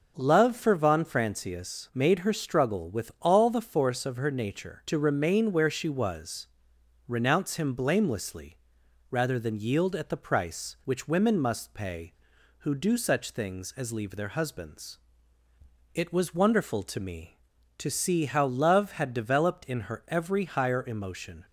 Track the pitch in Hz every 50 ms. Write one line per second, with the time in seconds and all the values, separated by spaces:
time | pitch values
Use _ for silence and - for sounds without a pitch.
0 | _ _ _ - 131 135 156 190 226 254 226 - - 226 202 160 151 151 151 156
1 | 165 - - 127 113 107 98 - - 98 87 87 90 - - - - - _ 127
2 | 131 165 196 175 175 220 208 - - - - 165 139 117 104 90 82 85 98 117
3 | 110 - - _ - 170 185 214 226 240 226 247 214 - - 160 135 127 123 -
4 | - 135 123 127 131 151 135 127 113 101 - - - 87 85 - _ - 165 151
5 | 147 151 143 143 151 165 190 214 226 214 185 160 156 151 - - - 160 139 131
6 | 117 95 85 78 80 - - - - _ _ _ _ _ _ _ _ _ _ _
7 | _ - 120 117 117 127 147 185 190 - - - 160 139 123 123 127 131 170 208
8 | 220 160 110 90 - - - - - 78 - _ _ _ _ _ _ _ _ _
9 | _ _ - 123 123 127 131 123 110 117 107 104 104 117 135 156 180 190 180 156
10 | 151 _ 165 131 - - 139 110 90 85 - - - - - _ _ 135 131 -
11 | - - 156 180 208 233 220 180 135 120 110 - - - _ - 104 92 87 82
12 | 85 85 _ _ _ _ _ _ _ _ _ _ - 151 143 135 151 202 240 233
13 | - - 139 120 - - - - 107 95 92 92 92 - - - 127 113 117 110
14 | 104 98 95 101 104 101 - 156 165 147 - - 85 76 76 - - - - _
15 | _ _ _ _ _ _ _ _ _ _ _ _ - - _ _ _ _ _ 165
16 | 175 - - 175 180 - - 170 196 214 233 208 - - - 104 95 - - 120
17 | 98 95 85 80 80 - _ _ _ _ _ _ _ _ _ - - 147 - -
18 | - - 180 165 156 123 117 151 143 135 123 127 147 165 180 202 208 190 - -
19 | 156 131 120 123 110 107 135 143 160 180 170 - - - 127 120 104 92 113 -
20 | _ - 160 170 165 175 196 202 190 156 - 147 131 127 127 127 127 123 113 107
21 | 98 95 90 - - - 87 80 90 _